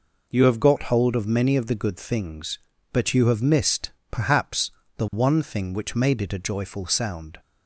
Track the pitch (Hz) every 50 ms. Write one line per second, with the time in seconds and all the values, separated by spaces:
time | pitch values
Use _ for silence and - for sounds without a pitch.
0 | _ _ _ _ _ _ - 123 127 131 117 113 110 143 143 - - - 123 120
1 | 123 123 120 123 104 104 113 120 123 131 139 135 113 113 120 101 - 107 92 -
2 | - - 120 117 95 82 78 78 76 - - - _ _ _ _ _ _ - 131
3 | 110 - - 127 120 117 120 104 120 143 160 139 - - - - - - _ _
4 | _ _ - - 101 - 147 139 - _ - - - - _ _ _ _ _ -
5 | 113 104 - 104 123 135 151 160 147 - - 107 95 92 92 104 104 - - 117
6 | 123 139 135 110 104 87 101 92 - - 104 98 98 - - 101 92 - - -
7 | 123 107 90 82 80 78 80 - _ _ _ _ _